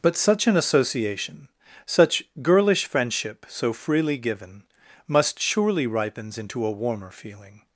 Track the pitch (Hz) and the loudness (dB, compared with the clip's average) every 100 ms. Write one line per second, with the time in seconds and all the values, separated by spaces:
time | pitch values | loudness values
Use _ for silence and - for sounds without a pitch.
0 | 170 - - 208 - 180 - 143 127 127 | 2 2 2 2 2 2 4 2 2 -2
1 | 107 98 - - 143 _ _ - - - | -4 -4 -10 -12 -20 _ _ -20 0 4
2 | 160 - - - 135 185 202 190 - 143 | 6 4 -6 -6 2 4 4 0 0 -2
3 | 120 - 107 104 - - 120 117 - 156 | -2 -4 -8 -12 -18 -4 -4 -2 -2 0
4 | 156 143 117 104 95 101 _ _ _ - | 0 -2 -4 -6 -10 -20 _ _ _ -20
5 | - 147 147 - - 214 208 185 123 110 | 2 2 2 -2 -2 0 0 0 -2 -2
6 | 107 - 110 107 107 123 110 104 120 107 | -4 -6 -12 -10 -8 -4 -4 -2 -4 -4
7 | 95 - 110 101 98 104 _ | -10 -16 -18 -18 -20 -20 _